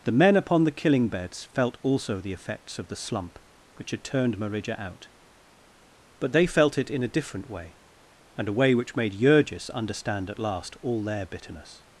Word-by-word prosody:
The 120 - -1
men 185 - +8
upon 175 -3 +4
the 155 - +3
killing 140 -6 +3
beds 90 -2 -8
felt 125 -2 0
also 130 -6 0
the 95 0 -7
effects 90 -1 -10
of - - -9
the - - -9
slump 85 - -6 0.4
which - - -11
had - - -6
turned 125 -6 0
Marija 105 -1 -5
out; - - -12 1.1
but - - -2
they 165 +3 +6
felt 150 -4 +4
it 135 - -1
in 140 -4 -2
a - - 0
different 115 -7 -5
way, 85 -5 -12 0.6
and - - -4
a 105 - -2
way 130 +3 +5
which 120 0 -1
made 110 -4 -1
Jurgis 140 +8 +4
understand 105 -4 -5
at 105 - -10
last 105 -6 -5
all 115 -4 -2
their 105 -2 -4
bitterness. - - -15
120 Hz, 190 wpm, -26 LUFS, 100-140 Hz, 1.1 s, men